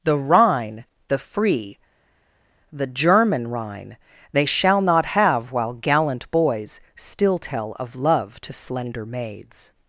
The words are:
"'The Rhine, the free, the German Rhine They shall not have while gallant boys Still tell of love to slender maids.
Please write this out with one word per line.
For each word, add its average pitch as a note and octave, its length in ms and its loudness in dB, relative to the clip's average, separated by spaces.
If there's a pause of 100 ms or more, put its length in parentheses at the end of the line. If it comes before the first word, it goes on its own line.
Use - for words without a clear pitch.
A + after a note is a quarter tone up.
"'The D3+ 140 2
Rhine, C#3 680 2 (240)
the C#3 100 2
free, C3+ 580 -2 (920)
the C#3 160 -4
German D#3 600 2
Rhine G#2+ 500 -8 (360)
They C#3+ 120 2
shall F#3+ 360 2
not E3+ 240 4
have C3+ 480 2
while A#2+ 200 -2
gallant C#3+ 600 0
boys C3 480 0 (160)
Still F#3+ 420 0
tell A2 400 -6
of A#2+ 160 -8
love B2+ 460 0
to - 100 -12
slender B2 540 -4
maids. A2+ 680 -10 (180)